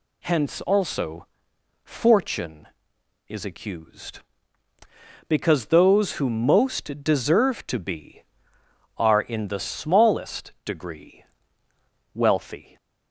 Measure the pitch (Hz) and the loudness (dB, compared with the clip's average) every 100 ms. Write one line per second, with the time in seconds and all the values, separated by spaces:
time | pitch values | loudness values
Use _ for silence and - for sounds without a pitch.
0 | _ _ - 170 143 - - 202 180 - | _ _ -2 0 0 -4 -2 0 0 -4
1 | 82 82 - _ _ _ _ _ _ - | -6 -8 -16 _ _ _ _ _ _ 0
2 | 226 208 - - 82 78 - _ _ _ | 4 4 2 -8 -8 -10 -20 _ _ _
3 | _ _ _ 107 98 - 107 85 80 - | _ _ _ -8 -8 -8 -10 -10 -12 -18
4 | - - _ _ _ _ _ _ - _ | -18 -18 _ _ _ _ _ _ -20 _
5 | - - _ 156 - 147 - 165 185 202 | -20 -20 _ 0 2 2 4 4 6 4
6 | 202 - 135 113 123 180 254 - - 151 | 0 -2 -2 0 4 4 2 -4 -10 -6
7 | 143 143 123 180 262 233 - 110 87 82 | 0 0 2 2 0 -4 -8 -6 -6 -10
8 | 76 - _ _ _ _ _ _ _ - | -12 -20 _ _ _ _ _ _ _ 0
9 | 110 107 - 110 101 98 - - 151 185 | 2 2 0 -6 -4 -6 -6 -10 0 4
10 | 226 120 - - - _ - - 87 78 | 4 2 -4 -14 -16 _ -8 -8 -8 -10
11 | 71 - _ _ _ _ _ _ _ _ | -16 -20 _ _ _ _ _ _ _ _
12 | _ 113 113 95 - 78 - _ _ _ | _ 0 2 2 -4 -16 -18 _ _ _
13 | _ | _